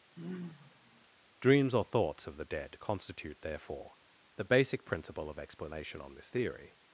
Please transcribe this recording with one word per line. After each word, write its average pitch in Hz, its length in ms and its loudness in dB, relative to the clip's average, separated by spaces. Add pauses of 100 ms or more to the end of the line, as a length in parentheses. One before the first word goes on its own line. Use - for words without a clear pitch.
(1400)
Dreams 135 320 8
or 107 100 4
thoughts 90 420 2
of 71 120 -10
the 76 80 -6
dead 73 340 -6
constitute, - 640 -6
therefore, - 540 -8 (400)
the 104 80 -4
basic 127 420 4
principle 78 420 -4
of 76 100 -8
explanation 78 640 -8
on 69 140 -14
this - 160 -18
theory. - 460 -4 (180)